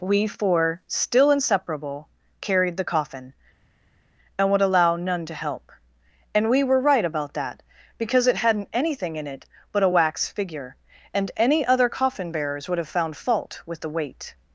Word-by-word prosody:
We 200 +2 +2
four 175 -5 0
still 270 +4 +4
inseparable 165 - 0 0.3
carried 185 -3 +1
the 190 0 -3
coffin, 135 -5 -4 1.0
and 195 0 +2
would 200 0 +3
allow 180 -3 +4
none 175 -1 -3
to 165 - -9
help. - - -7 0.6
And 215 +1 +3
we 260 +3 +4
were 265 -1 +3
right 275 -7 +4
about 155 -3 -4
that, - - -6 0.3
because 245 +2 +2
it 250 - +5
hadn't 220 -3 +1
anything 240 - -2
in 155 -1 -6
it 135 -1 -10 0.3
but 205 -1 +1
a 190 - +5
wax 165 -3 +2
figure, 155 -10 -7 0.4
and 195 -1 -1
any 285 +7 +3
other 255 -1 +4
coffin 235 -10 -2
bearers 145 -2 -4
would 180 -1 -1
have 160 - -6
found 160 -2 -2
fault 235 -4 -2
with 170 -1 -9
the 160 - -5
weight. 150 -4 -6
185 Hz, 170 wpm, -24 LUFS, 160-230 Hz, 1.0 s, it